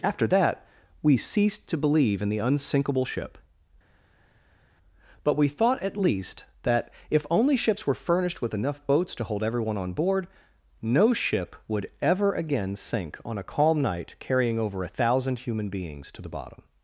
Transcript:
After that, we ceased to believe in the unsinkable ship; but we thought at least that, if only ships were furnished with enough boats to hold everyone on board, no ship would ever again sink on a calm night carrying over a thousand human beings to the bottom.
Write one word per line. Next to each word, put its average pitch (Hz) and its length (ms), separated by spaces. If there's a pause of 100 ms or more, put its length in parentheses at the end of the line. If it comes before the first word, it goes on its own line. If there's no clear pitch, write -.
After 165 240
that, 156 380 (380)
we 147 140
ceased - 520
to 160 80
believe 139 440
in 104 80
the 107 100
unsinkable 135 640
ship; - 320 (1900)
but 147 140
we 147 100
thought 226 340
at 196 140
least 120 480 (200)
that, 120 280 (180)
if 147 200
only 254 260
ships 208 300
were 135 80
furnished 175 480
with 113 120
enough 127 340
boats 160 300
to 120 60
hold 104 200
everyone 110 340
on 92 160
board, 185 340 (540)
no 151 320
ship - 420 (120)
would 104 240 (100)
ever 185 320
again 120 420
sink 98 480
on 113 140
a 98 60
calm 156 360
night 90 400
carrying 123 380
over 98 260
a 87 120
thousand 127 460
human 110 280
beings 85 460
to - 80
the 76 100
bottom. 69 320 (200)